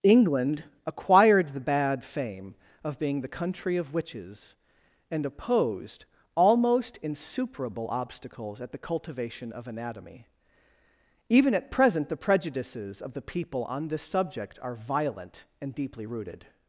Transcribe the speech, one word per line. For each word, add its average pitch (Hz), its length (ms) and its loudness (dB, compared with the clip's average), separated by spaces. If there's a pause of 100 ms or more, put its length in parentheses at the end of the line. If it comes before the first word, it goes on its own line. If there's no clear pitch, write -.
England 151 600 6 (220)
acquired 190 640 6
the 139 100 -8
bad 139 440 0
fame 98 520 -8 (280)
of 151 140 -4
being 143 240 -2
the 127 60 -8
country 180 500 -4
of 143 160 -6
witches, 104 600 -8 (560)
and 156 140 -2
opposed 139 800 -2 (300)
almost 240 640 4
insuperable 139 920 -6
obstacles 120 720 -8
at 123 100 -10
the - 60 -10
cultivation 127 760 -6
of 117 160 -12
anatomy. 113 580 -10 (1040)
Even 262 240 6
at - 180 -2
present 170 380 2
the 156 80 -4
prejudices 131 840 -2
of 131 120 -10
the 139 80 -8
people 135 440 -6
on 147 220 -6
this 151 160 -4
subject 175 580 -4
are 123 140 -6
violent 113 680 -4 (160)
and 139 140 -8
deeply 131 300 -6
rooted. 107 420 -8 (220)